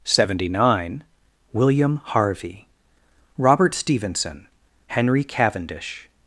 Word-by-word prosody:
Seventy 95 +1 +1
nine, 105 -9 +1 0.5
William 140 +4 +2
Harvey; 100 -4 -3 0.7
Robert 140 +8 +4
Stevenson; 105 - -3 0.4
Henry 125 +4 +1
Cavendish. 105 -11 -4
120 Hz, 75 wpm, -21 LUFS, 95-135 Hz, 0.7 s, Robert